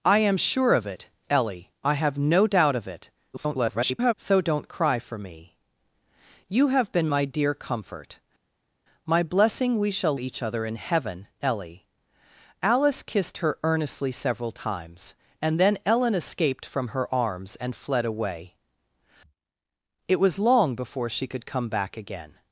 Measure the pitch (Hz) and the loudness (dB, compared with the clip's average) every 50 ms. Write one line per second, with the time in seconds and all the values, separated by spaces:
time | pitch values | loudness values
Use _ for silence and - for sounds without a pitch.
0 | _ 180 202 214 220 202 196 185 - - - 262 262 247 170 120 92 101 95 - | _ 4 4 6 4 4 2 2 0 -2 0 2 4 4 4 4 2 -2 -8 -10
1 | - _ _ _ _ _ 147 139 120 110 95 90 90 _ _ _ - 143 147 135 | -14 _ _ _ _ _ 2 2 2 0 -4 -8 -14 _ _ _ -2 -2 0 2
2 | 160 147 139 143 143 147 165 180 214 202 202 185 160 147 131 120 101 101 87 - | 0 -2 0 0 2 4 4 4 4 4 4 4 4 4 2 0 -4 -6 -12 -12
3 | - - _ _ _ _ - - - 151 - 131 120 110 - 110 123 - 131 - | -14 -20 _ _ _ _ -16 -6 -6 -4 0 0 0 0 0 -2 -2 -2 -2 0
4 | 240 254 220 - - - 196 190 175 165 151 151 - _ - - 175 151 131 120 | 0 0 0 -2 0 2 2 2 4 2 0 -2 -2 _ -4 0 0 0 0 0
5 | - - 117 104 101 95 82 80 82 - _ _ _ _ _ _ _ _ _ _ | -4 -8 -10 -8 -8 -10 -12 -14 -18 -20 _ _ _ _ _ _ _ _ _ _
6 | _ _ _ _ _ - - _ _ _ 185 240 285 269 262 269 233 - - 180 | _ _ _ _ _ -20 -20 _ _ _ 2 2 2 4 4 2 0 2 0 0
7 | 160 156 143 143 143 139 - 151 143 143 143 _ - - 131 113 101 - 90 78 | 2 2 2 0 0 0 0 0 0 0 0 _ -4 -4 -4 -4 -4 -10 -12 -14
8 | 73 _ - _ _ _ _ _ _ _ _ _ _ _ _ _ _ _ _ _ | -12 _ -20 _ _ _ _ _ _ _ _ _ _ _ _ _ _ _ _ _
9 | _ - 160 170 170 151 175 190 208 226 - - 254 247 247 214 202 208 190 - | _ 2 2 2 2 2 4 4 4 4 4 0 0 0 2 2 0 0 0 0
10 | - 160 143 131 127 127 - - 127 110 104 113 110 110 113 107 - - 170 160 | 0 0 0 0 -4 -6 -6 -4 -4 -2 -2 -2 -2 -4 -6 -6 -4 0 0 0
11 | 135 107 90 90 101 _ _ _ - 135 117 104 92 82 85 92 _ _ _ _ | 0 -2 -8 -8 -12 _ _ _ -2 -2 -2 -2 -6 -10 -14 -18 _ _ _ _
12 | _ _ _ _ _ _ _ - - - _ _ - 196 233 262 285 294 277 - | _ _ _ _ _ _ _ -20 -20 -20 _ _ 2 2 2 4 4 2 0 0
13 | - - - 208 180 - - - 175 156 151 _ - 160 160 160 156 143 - - | -12 -2 -2 -2 -2 -2 -6 -2 -2 -2 -2 _ 0 0 0 0 -2 -4 -4 -4
14 | 143 135 123 - - 135 117 - 120 117 107 - - 113 101 90 82 85 85 85 | -4 -4 -4 -2 -2 -2 -2 0 -4 -6 -6 -6 -4 -4 -4 -4 -8 -12 -16 -18
15 | - - - _ _ _ _ _ - 160 160 165 180 202 208 - _ 196 226 247 | -20 -20 -20 _ _ _ _ _ -2 0 2 4 4 4 2 0 _ 0 2 2
16 | 254 240 220 175 - - - - 160 143 131 _ - - - 139 127 117 104 131 | 2 2 0 -2 -2 -6 -2 0 0 0 0 _ -10 -6 -4 -4 -4 -2 -2 -4
17 | 127 - 127 127 120 107 92 90 95 98 - - 123 127 113 - - - 139 123 | -2 0 0 0 0 0 -2 -6 -10 -12 -10 -8 -6 -6 -6 -8 -6 -2 -2 0
18 | 117 117 110 107 110 98 87 82 87 95 _ _ _ _ _ _ _ _ _ _ | 0 -2 -2 -2 -4 -4 -4 -6 -12 -16 _ _ _ _ _ _ _ _ _ _
19 | _ _ _ _ - _ _ _ _ _ _ _ _ _ _ _ _ _ _ _ | _ _ _ _ -20 _ _ _ _ _ _ _ _ _ _ _ _ _ _ _
20 | _ - 185 147 185 190 160 190 208 233 262 247 180 139 123 117 127 - - 131 | _ -2 2 2 2 0 2 2 2 4 4 4 4 2 0 -4 -6 -6 -4 -4
21 | 120 117 - - 135 127 - 123 113 - - 131 123 113 110 104 98 95 - 113 | -4 -2 -2 -4 -6 -4 -6 -10 -8 -4 -4 -4 -2 0 -2 -2 -2 -4 -8 -14
22 | 104 - 101 87 78 76 73 _ _ _ | -10 -10 -10 -10 -12 -14 -20 _ _ _